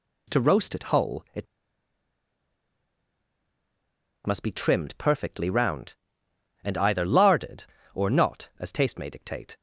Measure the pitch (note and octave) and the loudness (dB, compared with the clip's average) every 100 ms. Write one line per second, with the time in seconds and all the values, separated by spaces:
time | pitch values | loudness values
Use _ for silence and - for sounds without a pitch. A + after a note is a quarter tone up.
0 | _ _ _ C#3 B2 G3+ - D#3+ - D3 | _ _ _ 2 4 4 2 -4 0 0
1 | A1 B1 _ - - _ _ _ _ _ | 0 -6 _ -12 -12 _ _ _ _ _
2 | _ _ _ _ _ _ _ _ _ _ | _ _ _ _ _ _ _ _ _ _
3 | _ _ _ _ _ _ _ _ _ _ | _ _ _ _ _ _ _ _ _ _
4 | _ _ - G2+ A2+ - - A#2 D2 - | _ _ -2 -2 -2 -2 2 2 0 -2
5 | D3+ D3 E2 - F2 G#2+ A2+ C#2+ A#1 - | 0 0 -2 -4 -2 0 0 -2 -10 -20
6 | _ _ _ _ _ _ G2+ F#2 G2+ F#2 | _ _ _ _ _ _ -6 0 0 0
7 | F2 C#3+ G3+ E3 - - - _ _ - | 2 4 4 4 -2 -14 -20 _ _ -2
8 | G2 C#3+ C3 - - _ E2+ - C3+ - | 0 2 0 -2 -20 _ -4 0 -2 -2
9 | D2 - - C2+ A1 - | -8 -10 -10 -10 -10 -16